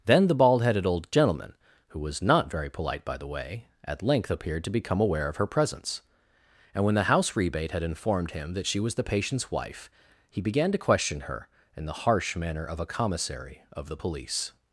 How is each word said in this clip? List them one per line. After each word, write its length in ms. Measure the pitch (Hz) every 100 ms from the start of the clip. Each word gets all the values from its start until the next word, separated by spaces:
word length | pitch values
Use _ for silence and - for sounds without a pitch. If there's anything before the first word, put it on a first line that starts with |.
Then 220 | - 147 190
the 80 |
bald 280 | 139 127 127
headed 220 | 120 104
old 220 | 92 87 -
gentleman, 440 | 143 139 76 52 - _ _ _
who 100 | 78
was 220 | 76 73
not 300 | 95 160 -
very 180 | 82 71
polite 360 | - 78 -
by 120 | - 64
the 100 | 71
way, 400 | 71 65 113 - _
at 180 | - 73
length 300 | 107 143 -
appeared 320 | 85 85 80
to 60 | -
become 300 | 113 - 92
aware 300 | 110 78 73
of 80 | -
her 80 |
presence; 560 | 101 - 151 - - - _ _ _ _ _ _ _
and 100 | 98
when 120 | 101
the 100 | 107
house 300 | 92 156 190
rebate 340 | - 87 78 80
had 140 | 87
informed 480 | 82 80 110 95 85
him 240 | 80 76
that 100 | 92
she 140 | 90 101
was 160 | 113
the 80 | 110
patient's 480 | - 104 - 131 -
wife, 400 | 69 62 - - _ _ _ _
he 140 | -
began 300 | 98 120 175
to 80 | 196
question 500 | - 101 - 76 -
her 200 | 60 - _ _ -
in 80 |
the 240 | 78 - 123
harsh 260 | 107 -
manner 300 | 87 82 78
of 140 | 78 82
a 80 | 85
commissary 760 | - 113 82 - 65 71 - _
of 160 | - 71
the 80 |
police. 580 | 76 92 76 58 - - _ _